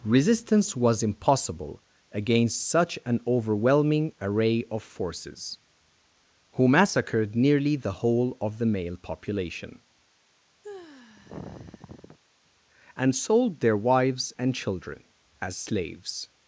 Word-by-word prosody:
Resistance 210 - +3
was 120 -3 +2
impossible 110 +6 -1 0.3
against 115 +2 +1
such 170 +1 +2
an 120 -1 0
overwhelming 130 +7 +2
array 110 +4 0
of 110 0 -5
forces, - - -9 0.9
who 130 - +3
massacred 125 - +3
nearly 145 +4 +3
the 100 -10 -7
whole 120 +2 +1
of 105 +2 -5
the 115 - 0
male 90 -5 -2
population, 95 +1 -8 3.2
and 130 0 +2
sold 220 - +1
their 115 -3 +3
wives 130 +3 +1
and 130 +1 -1
children 95 - -7 0.4
as - - -6
slaves. - - -6
120 Hz, 100 wpm, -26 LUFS, 110-140 Hz, 3.2 s, Resistance